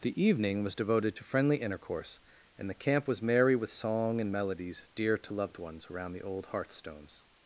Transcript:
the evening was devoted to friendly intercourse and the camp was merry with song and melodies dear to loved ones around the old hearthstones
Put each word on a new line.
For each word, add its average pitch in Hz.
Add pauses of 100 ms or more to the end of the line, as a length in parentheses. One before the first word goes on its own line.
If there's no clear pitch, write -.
the -
evening 107
was 98
devoted 110
to -
friendly 143
intercourse 92 (360)
and 98
the 95
camp 143
was 110
merry 123
with 113
song 113
and 104
melodies 95
dear 110
to -
loved 101
ones 80
around 90
the 92
old 95
hearthstones 78 (220)